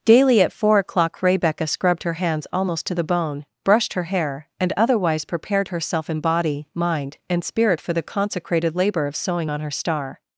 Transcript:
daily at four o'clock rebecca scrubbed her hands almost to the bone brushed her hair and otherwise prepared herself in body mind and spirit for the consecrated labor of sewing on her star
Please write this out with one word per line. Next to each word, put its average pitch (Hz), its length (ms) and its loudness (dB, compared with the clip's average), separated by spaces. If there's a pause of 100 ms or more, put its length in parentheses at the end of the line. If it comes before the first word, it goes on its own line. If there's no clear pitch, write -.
daily 247 380 8
at 175 100 4
four 214 280 2
o'clock 175 420 -2
rebecca 180 460 0
scrubbed 180 360 0
her 170 100 -2
hands 160 380 -2
almost 180 360 -4
to 175 80 -4
the 170 80 -2
bone 156 420 -4 (180)
brushed 214 300 2
her 180 120 -4
hair 156 420 -4 (120)
and 180 160 0
otherwise 185 500 0
prepared 196 420 -2
herself 165 420 -4
in 156 120 -2
body 160 520 -2
mind 165 440 -4 (120)
and 175 140 -2
spirit 220 360 0
for - 140 -6
the 165 80 0
consecrated 170 760 -4
labor 180 300 0
of 147 100 -6
sewing 170 360 -4
on 151 100 -4
her 151 120 -6
star 147 500 -6 (160)